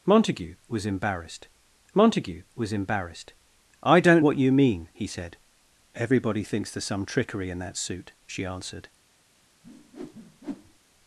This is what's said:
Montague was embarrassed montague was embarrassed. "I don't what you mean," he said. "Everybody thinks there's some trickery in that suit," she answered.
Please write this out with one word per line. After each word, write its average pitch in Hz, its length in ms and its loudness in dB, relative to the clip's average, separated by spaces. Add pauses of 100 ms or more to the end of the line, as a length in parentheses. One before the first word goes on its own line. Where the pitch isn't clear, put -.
Montague 170 500 2 (120)
was 107 180 -6
embarrassed 95 600 -6 (460)
montague 110 480 2 (120)
was 110 180 -4
embarrassed. 98 600 -6 (500)
"I 160 160 6
don't 170 240 6
what 147 180 4
you 131 140 4
mean," 120 420 4
he 101 140 -8
said. 87 300 -12 (580)
"Everybody 113 480 0
thinks - 280 -6
there's - 140 -8
some 98 200 -4
trickery 101 440 -4
in 90 100 -8
that 92 180 -10
suit," - 360 -10 (120)
she - 200 -10
answered. 92 440 -12 (2250)